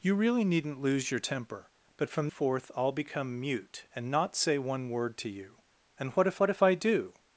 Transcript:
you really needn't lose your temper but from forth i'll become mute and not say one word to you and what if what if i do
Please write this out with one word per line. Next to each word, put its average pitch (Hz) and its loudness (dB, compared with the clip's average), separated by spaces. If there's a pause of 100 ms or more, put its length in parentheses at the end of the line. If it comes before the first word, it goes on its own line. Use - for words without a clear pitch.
you 190 2
really 226 4
needn't 151 0
lose 135 2
your 123 0
temper 110 -6 (260)
but 143 -2
from 151 -2
forth 131 -2
i'll 131 0
become 135 -6
mute 127 -6
and 123 -6
not 156 -2
say 147 2
one 131 -4
word 120 -2
to 113 -6
you 98 -12 (420)
and 131 -4
what 185 4
if - -4
what 196 4
if 196 0
i 190 8
do 170 0 (220)